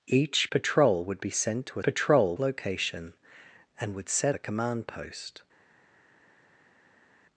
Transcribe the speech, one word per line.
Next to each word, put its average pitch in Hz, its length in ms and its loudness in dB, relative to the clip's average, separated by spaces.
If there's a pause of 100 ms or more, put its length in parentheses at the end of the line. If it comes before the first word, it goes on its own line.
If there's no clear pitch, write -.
Each - 420 2
patrol 113 560 4
would 95 140 -4
be 104 100 -6
sent 113 380 -4
to - 120 -8
a 98 40 -6
patrol 107 560 4
location 95 760 -4 (680)
and 104 160 -6
would 95 140 -8
set 143 260 2
a - 60 -4
command 117 480 -2
post. - 560 -12 (1900)